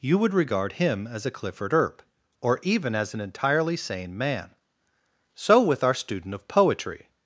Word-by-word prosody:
You 160 +8 +4
would 225 0 +2
regard 115 - 0
him 145 - 0
as 110 -2 -7
a - - -3
Clifford - - -7
Earp, - - +2 0.4
or 125 +1 +1
even 185 - 0
as 105 -1 -2
an 110 - -6
entirely 150 - 0
sane 90 - -7
man. 130 - -4 0.8
So - - +7
with - - +1
our 130 0 +5
student 100 -8 -7
of 100 0 -12
poetry. 200 0 +1
125 Hz, 175 wpm, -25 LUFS, 100-165 Hz, 0.8 s, So